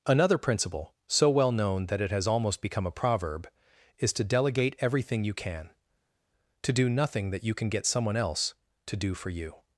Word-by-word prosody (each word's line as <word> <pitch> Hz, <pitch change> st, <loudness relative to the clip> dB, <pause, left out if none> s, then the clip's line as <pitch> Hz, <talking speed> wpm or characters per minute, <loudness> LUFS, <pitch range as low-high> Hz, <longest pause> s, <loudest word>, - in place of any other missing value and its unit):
Another 165 Hz, +6 st, +6 dB
principle, 125 Hz, -6 st, -2 dB
so 150 Hz, -, +6 dB
well 140 Hz, -3 st, +4 dB
known 100 Hz, -5 st, 0 dB
that 100 Hz, +3 st, -2 dB
it 100 Hz, -, 0 dB
has 100 Hz, 0 st, -1 dB
almost 110 Hz, -4 st, +1 dB
become 105 Hz, -2 st, -3 dB
a -, -, -5 dB
proverb, 85 Hz, -8 st, -2 dB, 0.5 s
is -, -, +3 dB
to -, -, -1 dB
delegate 130 Hz, +3 st, +2 dB
everything 125 Hz, -3 st, 0 dB
you 105 Hz, -1 st, -3 dB
can, 85 Hz, -4 st, -8 dB, 0.9 s
to 135 Hz, -, 0 dB
do 125 Hz, 0 st, +3 dB
nothing 120 Hz, -6 st, 0 dB
that 95 Hz, +4 st, -6 dB
you 110 Hz, -, 0 dB
can 110 Hz, 0 st, -3 dB
get 110 Hz, -, -1 dB
someone 115 Hz, -3 st, +2 dB
else 115 Hz, -10 st, 0 dB, 0.3 s
to -, -, -5 dB
do 100 Hz, -2 st, -2 dB
for 95 Hz, -, -8 dB
you. 85 Hz, -2 st, -10 dB
110 Hz, 190 wpm, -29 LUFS, 95-125 Hz, 0.9 s, Another